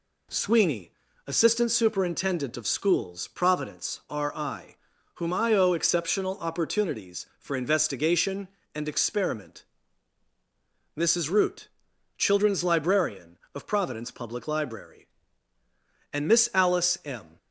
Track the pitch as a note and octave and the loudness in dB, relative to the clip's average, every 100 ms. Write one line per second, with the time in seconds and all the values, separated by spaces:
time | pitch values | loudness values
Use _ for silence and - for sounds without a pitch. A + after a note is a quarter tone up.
0 | _ _ _ - - A#3 F#3 A2+ E2+ _ | _ _ _ -6 2 4 4 0 -8 _
1 | _ _ - - A3+ A3+ A#3+ - A3+ G3 | _ _ -6 4 4 4 0 2 2 2
2 | F3+ E3 F#3+ F3 C3 A#2+ A2 - G3+ D#3+ | -2 -2 -2 -2 -4 -6 -6 -2 2 2
3 | F#2 F2+ - - F3 F3 A#2 F2+ - - | 0 -10 -14 0 2 2 -2 -8 -10 -10
4 | _ D3 D3 C#3+ D3 G2+ E2 - _ _ | _ -4 -4 -4 -6 -6 -12 -20 _ _
5 | _ - E3+ F3+ A3+ G#3 F#3 E3+ - F3 | _ -6 -4 0 2 4 4 4 2 0
6 | E3+ - F#3+ - E3 E3+ D#3+ G#3 G3 A#2 | 0 -2 -2 -2 -4 -2 0 2 0 -2
7 | F#2 F#2 - _ - C3+ B2+ D3+ - B2+ | -6 -12 -14 _ -4 -4 2 2 2 0
8 | D#3 E3+ F#3+ G3 F#3+ _ _ D#3 D3+ D3 | 2 2 0 -4 -8 _ _ -6 -4 -2
9 | - G#3 F3+ A2+ F2 - _ _ _ _ | -2 0 0 -2 -8 -20 _ _ _ _
10 | _ _ _ _ _ _ _ _ _ - | _ _ _ _ _ _ _ _ _ -2
11 | E3+ F3+ D3 G3+ D#3+ - - _ _ _ | 0 0 0 2 2 -2 -20 _ _ _
12 | _ _ - G3+ G#3 F3+ F3 E3 D3+ G3 | _ _ 0 2 2 2 0 0 2 2
13 | C#3+ G2 E2+ E2+ _ C#3 - G#3 E3 A2+ | 0 -6 -18 -20 _ -14 -2 -2 0 -4
14 | A#2 - A#2 A#2+ D3+ D#3 C#3+ G#2+ E2+ E2 | -8 -10 -8 -6 -2 -2 -2 -6 -12 -20
15 | _ _ _ _ _ _ _ _ _ _ | _ _ _ _ _ _ _ _ _ _
16 | _ D3 D3+ A3+ - F#3+ F3+ F3+ E3 - | _ -4 2 4 4 2 2 2 0 -4
17 | D3 A#2+ D#2+ D#2+ _ | -6 -10 -12 -20 _